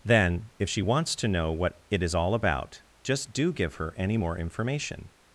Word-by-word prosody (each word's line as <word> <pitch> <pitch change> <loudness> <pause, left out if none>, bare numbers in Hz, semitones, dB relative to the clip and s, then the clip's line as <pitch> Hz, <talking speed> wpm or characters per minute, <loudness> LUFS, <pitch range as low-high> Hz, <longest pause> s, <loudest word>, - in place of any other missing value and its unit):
"Then, 110 -3 +5
if 100 - -1
she 110 - 0
wants 155 - +2
to 120 - -1
know 85 -5 +1
what 85 +1 -2
it 100 -3 +2
is 90 - 0
all 85 +5 +2
about, 100 - 0 0.2
just 135 -3 -1
do 160 +7 +2
give 85 - -2
her 80 +1 -5
any 100 +4 0
more 85 -6 0
information. 110 - -4
100 Hz, 200 wpm, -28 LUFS, 85-115 Hz, 0.2 s, Then